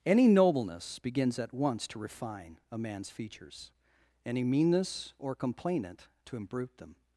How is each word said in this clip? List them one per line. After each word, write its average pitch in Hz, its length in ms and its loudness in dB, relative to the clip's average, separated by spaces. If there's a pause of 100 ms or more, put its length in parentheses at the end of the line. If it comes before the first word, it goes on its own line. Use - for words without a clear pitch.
Any 226 220 6
nobleness 147 680 4
begins 127 400 0
at 117 160 -8
once 135 360 -2
to 113 100 -12
refine 104 600 -10 (120)
a 117 60 -8
man's 107 340 -8
features, - 600 -14 (540)
any 123 180 -2
meanness 165 760 2
or 135 160 -6
complainant 123 720 -4 (180)
to - 100 -10
imbrute 123 400 -8
them. 80 220 -20 (180)